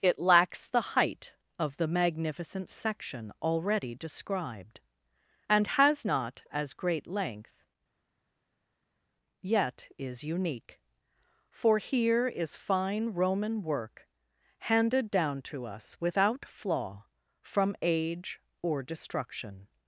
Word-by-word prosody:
It 185 -2 +4
lacks 175 0 +6
the 245 - +3
height - - 0 0.2
of 150 -3 -2
the 165 - +1
magnificent 170 +1 -1
section 130 - -4
already 165 - 0
described, 130 - -6 0.7
and 210 0 +5
has 290 +3 +5
not 130 - -1
as 145 -1 -2
great 175 -4 -2
length, 165 - -6 1.8
yet 195 - 0
is 130 -1 -4
unique, 160 -6 -4 0.7
for 220 -2 +4
here 235 +1 +2
is 170 - -3
fine 200 +4 0
Roman 200 +3 0
work, 140 -8 -4 0.5
handed 225 +1 +3
down 150 -8 +1
to 130 -5 -7
us 105 -1 -11
without 195 +8 +2
flaw 100 - -4 0.4
from 200 0 +1
age 170 +1 -1 0.2
or 155 -6 -1
destruction. 120 -9 -6
175 Hz, 105 wpm, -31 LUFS, 140-205 Hz, 1.8 s, lacks